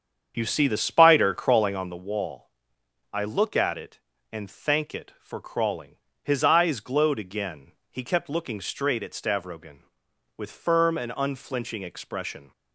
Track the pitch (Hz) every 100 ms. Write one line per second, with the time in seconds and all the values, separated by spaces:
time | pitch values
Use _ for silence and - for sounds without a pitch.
0 | _ _ _ - 113 - 143 107 - -
1 | 165 160 98 90 - 120 104 98 92 90
2 | 92 104 87 65 _ _ _ _ _ _
3 | _ 104 104 131 214 131 95 82 80 _
4 | _ _ _ 110 101 - - 147 151 87
5 | - _ - 110 - - 110 87 71 _
6 | _ _ - 135 147 165 175 123 - 139
7 | 156 123 95 104 98 76 82 _ _ -
8 | 123 175 - 160 147 104 - - 143 120
9 | 98 - 110 101 90 82 78 71 _ _
10 | _ _ _ - 104 - - 165 165 165
11 | 120 127 139 135 - 127 117 107 90 -
12 | - 101 90 - 69 _ _